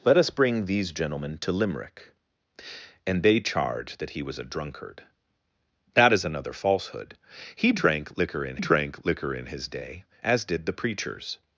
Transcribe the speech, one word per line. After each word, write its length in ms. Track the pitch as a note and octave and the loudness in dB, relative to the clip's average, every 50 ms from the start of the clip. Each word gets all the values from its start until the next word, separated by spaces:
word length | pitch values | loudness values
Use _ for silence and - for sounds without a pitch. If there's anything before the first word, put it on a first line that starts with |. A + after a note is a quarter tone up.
| - | 6
Let 140 | A#2+ C#3 | 8 6
us 140 | F3+ D#3+ - | 6 6 4
bring 340 | - - C3+ B2 A#2 A2+ G2+ | 2 2 2 4 4 0 0
these 260 | F#2 G2 G2+ G2 F2 | 0 0 0 0 -2
gentlemen 460 | D2+ - E2 D2+ D2 C#2+ C#2+ C#2+ D#2 D#2+ | -2 -4 -4 -2 -2 -4 -6 -6 -8 -6
to 120 | - - | -2 -2
Limerick. 600 | F2+ F#2+ A2 G2+ D2+ B1 G#1 - _ - - - _ _ _ _ _ _ _ _ _ - - - - - - - _ _ _ | 0 2 0 0 0 -4 -8 -10 _ -20 -20 -20 _ _ _ _ _ _ _ _ _ -20 -18 -16 -16 -16 -18 -20 _ _ _
And 160 | F#2+ F#2 F2+ | 0 0 6
they 180 | D#2+ G#2+ A2 A2+ | 6 6 6 6
charge 580 | G#2 - - E2 C#2 B1 A#1+ A#1+ - - - | 2 0 -2 0 0 0 -2 -6 -8 -10 -10
that 140 | - D2 - | -10 -10 -8
he 120 | - E2+ C#2 | -6 -6 -6
was 160 | C#2 C2 C2 | -6 -6 -8
a 40 | B1 | -10
drunkard. 600 | C2 - D#2+ D2+ D2 C#2+ - G1+ G1+ - - - _ _ _ _ _ _ _ _ _ _ _ _ _ _ _ _ _ _ | -8 -6 -6 -6 -6 -10 -12 -14 -14 -16 -18 -20 _ _ _ _ _ _ _ _ _ _ _ _ _ _ _ _ _ _
That 180 | A#2 A#2+ A#2+ | 6 8 8
is 140 | A2+ F#2+ - | 6 4 2
another 280 | E2+ D#2 C#2+ C2+ B1+ - | -2 -4 -4 -6 -8 -10
falsehood. 680 | - - G2 G2 F#2 - - - A1+ G1+ - - _ _ _ - - - - - | -2 0 2 2 2 -2 -8 -12 -12 -12 -14 -18 _ _ _ -20 -18 -18 -18 -4
He 180 | - - A#3+ | 0 2 2
drank 440 | A#3+ - - E2+ D#2 D2+ D2 - - | 2 4 2 2 2 2 -4 -8 -2
liquor 260 | - F2+ D#2 - D2+ | -2 -2 -2 -2 -6
in 160 | C#2 C2+ C2 - | -6 -6 -6 -8
drank 460 | - D#2 E2 D2+ D2 C#2+ C#2+ - - | 2 2 4 4 4 -2 -8 -4 -2
liquor 280 | F2 E2 - - C#2 | -2 -2 -2 -2 -6
in 160 | C2 B1 B1+ | -6 -6 -8
his 220 | C2+ - C2+ C2 - | -10 -10 -10 -10 -10
day, 360 | - C2 B1 B1+ - F2 _ _ _ _ | -10 -10 -10 -12 -14 -18 _ _ _ _
as 220 | - - A#2+ A#2+ - | 0 0 0 0 0
did 200 | - E2+ D#2+ D#2+ | -2 -4 -2 -2
the 80 | E2+ | -4
preachers. 640 | F#2 - - A#2+ G#2 - - - G1+ - - - - _ _ _ _ | -4 -2 -4 -4 -4 -4 -8 -8 -10 -10 -12 -14 -14 _ _ _ _